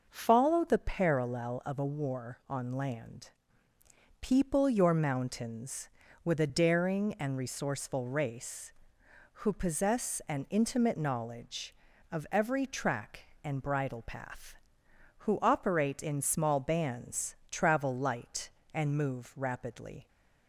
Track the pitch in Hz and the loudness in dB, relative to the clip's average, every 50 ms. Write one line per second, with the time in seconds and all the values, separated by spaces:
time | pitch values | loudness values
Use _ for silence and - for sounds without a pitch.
0 | _ _ - - - - 226 240 269 302 330 339 330 - 233 208 - - - - | _ _ -14 -4 4 6 6 8 8 6 4 2 4 2 2 2 2 -2 0 2
1 | 190 170 143 127 123 123 123 120 117 120 123 127 - - 139 135 139 143 143 151 | 4 4 4 2 2 -2 -4 -4 -4 -4 -6 -6 -6 -6 -4 -2 -2 -4 -2 -2
2 | 147 135 131 127 117 117 123 _ _ - 143 127 123 123 127 131 139 139 120 113 | -2 -2 -2 -4 -6 -10 -14 _ _ -6 -6 -4 -4 -4 -2 -2 -2 -4 -4 -6
3 | 117 113 - - - - _ _ _ _ _ _ _ _ _ _ _ - _ _ | -10 -16 -16 -16 -18 -20 _ _ _ _ _ _ _ _ _ _ _ -20 _ _
4 | _ _ - _ - - 254 262 277 - - 277 277 277 240 202 180 170 165 160 | _ _ -18 _ -2 2 4 4 4 4 4 4 4 4 6 6 6 6 6 4
5 | 156 143 131 127 127 123 - - 123 113 113 113 120 135 - - - - _ _ | 2 2 2 0 -2 -4 -4 -6 -8 -8 -8 -10 -10 -10 -10 -12 -12 -16 _ _
6 | - - - _ _ 170 165 143 156 143 127 - 170 165 170 175 175 185 190 196 | -20 -20 -20 _ _ 0 2 2 2 0 4 4 4 6 6 4 2 2 2 0
7 | 208 214 - - 147 135 135 131 131 120 - - 147 143 139 - - - - 135 | 0 -2 -2 -2 -2 -2 -2 -2 -4 -6 -6 -4 -4 -4 -2 -4 -6 -4 -4 -4
8 | 123 123 131 151 147 120 113 123 - - - - - - - - - - _ _ | -4 -2 0 0 0 -2 -4 -8 -12 -12 -12 -12 -14 -16 -18 -20 -20 -20 _ _
9 | _ - - - - _ _ - - 220 190 - - 175 156 - 202 202 226 247 | _ -20 -20 -20 -20 _ _ -2 -2 -2 0 0 -2 -2 0 0 0 0 0 0
10 | - - - - - - 156 139 - - 190 208 226 - - 254 233 233 - 165 | -2 -4 -6 -6 -4 -4 -4 -4 -4 0 2 2 2 2 2 2 2 2 2 0
11 | 151 143 131 117 113 117 117 117 123 - - - - - - - - - - - | -2 -2 -2 -2 -4 -6 -10 -14 -14 -12 -10 -10 -10 -12 -16 -20 -20 -20 -20 -20
12 | - _ - 156 151 - - 202 214 226 220 220 269 - - - - 190 139 107 | -14 _ -8 -6 -6 0 2 2 2 2 0 -2 -2 -2 -4 -2 0 0 0 0
13 | - - - - - - - - - 156 139 135 - 143 143 139 139 131 123 117 | -6 -12 -18 -20 -20 -20 -20 -10 -6 -4 -4 -2 -2 0 0 0 0 -2 -4 -8
14 | - - - 117 117 - - - - - - - - _ _ _ _ _ - - | -10 -10 -10 -10 -10 -12 -14 -14 -16 -18 -20 -20 -20 _ _ _ _ _ -20 -20
15 | - - _ - - - 202 - - 220 269 - - 214 180 160 143 139 139 - | -20 -20 _ -6 0 0 0 4 4 4 4 4 2 0 2 2 2 2 -2 -4
16 | - 156 147 143 135 - - 175 156 151 147 139 131 - 160 170 160 135 120 123 | -4 -2 -2 -2 -2 0 0 2 2 2 2 2 2 0 0 0 0 -2 -4 -6
17 | - - - - - - - - - - - - 190 165 156 151 143 135 127 123 | -10 -8 -8 -6 -6 -6 -10 -16 -16 -12 -4 2 4 4 4 4 2 0 -2 0
18 | 139 135 120 120 123 _ - - - - _ _ _ _ - 160 151 143 143 147 | 0 -2 -2 -2 -8 _ -10 -10 -10 -10 _ _ _ _ -4 -2 0 0 2 0
19 | 151 135 127 123 120 - - 135 135 127 123 - - 120 113 - 113 104 101 - | 0 0 -2 -6 -10 -14 -8 -4 -4 -4 -4 -4 -6 -10 -10 -10 -14 -14 -14 -14
20 | - _ _ _ _ _ _ _ _ | -18 _ _ _ _ _ _ _ _